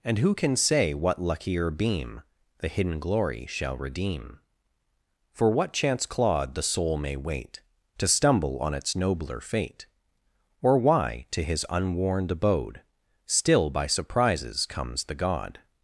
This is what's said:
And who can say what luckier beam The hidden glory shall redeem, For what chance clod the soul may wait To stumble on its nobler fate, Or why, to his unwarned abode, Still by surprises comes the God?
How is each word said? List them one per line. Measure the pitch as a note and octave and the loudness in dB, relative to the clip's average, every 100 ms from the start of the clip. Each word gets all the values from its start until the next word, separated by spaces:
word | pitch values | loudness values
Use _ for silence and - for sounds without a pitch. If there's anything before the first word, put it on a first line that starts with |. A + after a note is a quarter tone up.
And | A#2+ G#2+ | 0 2
who | E3+ | 2
can | G3+ D3 B2+ | 2 2 2
say | - D3+ E2+ | 2 4 2
what | C#2+ F2 F2+ | 2 0 2
luckier | F2 D#2 - F2 E2+ | 0 -2 -2 0 0
beam | D#2+ A2 F2+ A#1+ A1 - _ _ _ | 0 0 0 -4 -12 -18 _ _ _
The | - | -6
hidden | - F2+ D#2 | 0 0 0
glory | E2 G#2+ F2+ A#1 B1+ | 0 0 0 -4 -8
shall | - C2+ B1+ | -6 -6 -4
redeem, | C2+ C2 G2 D#2 A1+ - _ _ _ _ _ _ _ _ _ | -6 -4 -4 -4 -10 -18 _ _ _ _ _ _ _ _ _
For | - A2+ | 2 4
what | A#2+ F#3 | 4 0
chance | - C#3+ B2+ - | 0 0 0 -2
clod | - A#2 D#2 C#2 | 2 2 2 0
the | C2+ | -4
soul | - - E2 D#2 | -2 0 0 0
may | C#2+ C#2 | -2 -4
wait | D2 C#2 - - _ _ _ - | -4 -6 -6 -18 _ _ _ -4
To | F#2+ | 0
stumble | - D3 A#2+ D2 C2 | 4 4 4 2 -2
on | D2 | -2
its | C#2+ - F#2 | -2 -4 -2
nobler | F2+ E2+ D2 A#1+ | 0 -2 -4 -8
fate, | - A2 D#2+ - - _ _ _ _ _ _ _ | -4 -4 -4 -10 -20 _ _ _ _ _ _ _
Or | B2+ C3+ | 2 4
why, | B2 D#3+ B1+ A#1 - | 4 4 0 -4 -6
to | - | -4
his | D#2+ D#2 - | 0 -2 0
unwarned | F2 F#2 F2 F#2+ F#2+ F2+ | 0 0 0 0 0 -2
abode, | E2+ G#2 E2+ A1 - _ _ _ _ - | 0 2 2 -2 -12 _ _ _ _ -4
Still | - - D3 D#2 | 0 4 4 4
by | C2+ D2 | 0 -2
surprises | - D#2 A#2+ B2 D#2+ A#1+ G1+ - | -2 -2 2 2 2 -4 -6 -6
comes | - B1+ B1 | -6 -6 -8
the | - | -8
God? | C#2 F2+ D#2+ G1+ - _ _ | -2 0 -2 -6 -14 _ _